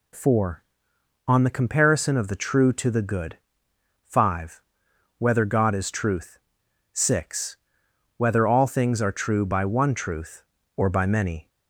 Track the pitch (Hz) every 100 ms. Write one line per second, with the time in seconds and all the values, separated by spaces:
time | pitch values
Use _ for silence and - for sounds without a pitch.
0 | _ - 143 117 95 80 _ _ _ _
1 | _ _ - 127 127 - 120 151 151 156
2 | - 135 101 101 - 139 131 - 127 113
3 | 98 98 80 - _ _ _ _ _ _
4 | _ 127 104 82 82 - _ _ _ _
5 | _ _ 120 117 104 110 110 101 95 -
6 | 110 90 - _ _ _ _ _ _ -
7 | - 101 - - - - _ _ _ _
8 | _ _ 117 113 110 123 135 - 123 113
9 | 101 - - 104 98 95 98 117 143 123
10 | - 80 82 - _ _ _ - 98 95
11 | 95 107 95 80 _ _